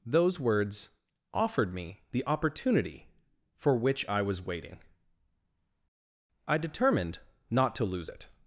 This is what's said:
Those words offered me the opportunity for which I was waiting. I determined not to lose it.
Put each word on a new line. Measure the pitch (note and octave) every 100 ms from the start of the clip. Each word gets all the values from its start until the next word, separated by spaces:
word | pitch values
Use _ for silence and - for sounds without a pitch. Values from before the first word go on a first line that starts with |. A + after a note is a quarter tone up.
Those | A2+ D3+ F3 F3+
words | B2 G#2+ G#2 G#2 - _ _ _ _
offered | - A3 - G2
me | F2+ E2+ F#2+ _
the | B2 C3
opportunity | D3+ D#3 - B3+ F#3+ E2+ D2+ - _ _ _ _ _
for | D3 B2
which | B2 C3+ -
I | G2+
was | G2+ F#2
waiting. | F2+ F2 E2 E2+ - _ _ _ _ _ _ _ _ _ _ _ _ _ _ _ -
I | D#3
determined | D#3 - C4 E3 E2+ F2 - _ _
not | A#2+ B2+ -
to |
lose | G#2 F2+ D#2+
it. | - - _